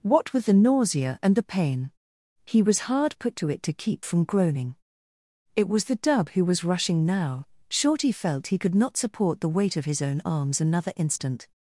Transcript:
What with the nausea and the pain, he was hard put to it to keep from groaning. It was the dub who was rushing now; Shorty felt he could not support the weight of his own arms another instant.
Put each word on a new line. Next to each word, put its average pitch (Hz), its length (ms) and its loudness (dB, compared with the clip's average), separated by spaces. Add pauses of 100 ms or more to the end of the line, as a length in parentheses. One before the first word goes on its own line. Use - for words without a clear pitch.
What 254 300 2
with 254 140 0
the 208 60 6
nausea 196 680 4
and 196 140 4
the 226 60 0
pain, 135 500 -2 (540)
he 220 160 4
was 202 180 2
hard 277 380 -2
put - 180 -6
to 151 140 -2
it - 140 -4
to 151 100 -4
keep - 320 -6
from 170 200 0
groaning. 147 520 0 (800)
It 208 120 2
was 208 180 0
the 262 100 -2
dub 240 340 2
who 185 140 2
was 175 180 0
rushing 170 420 0
now; 160 420 -2 (220)
Shorty 294 440 0
felt 147 340 -4
he 190 120 0
could 180 180 0
not 233 200 2
support 208 440 -2
the 170 80 -2
weight 190 280 0
of 143 100 -4
his 147 140 -2
own 139 220 -2
arms 143 380 -2
another 165 360 0
instant. 139 520 -4 (220)